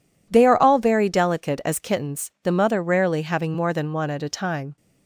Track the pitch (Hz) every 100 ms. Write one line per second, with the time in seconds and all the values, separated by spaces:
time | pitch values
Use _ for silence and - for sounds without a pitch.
0 | _ _ _ 226 254 247 262 277 226 220
1 | 202 180 175 170 - 139 175 156 - 202
2 | 147 143 - _ 185 175 214 214 170 180
3 | 185 156 156 165 160 165 170 165 151 156
4 | 151 143 147 - 185 156 139 147 _ _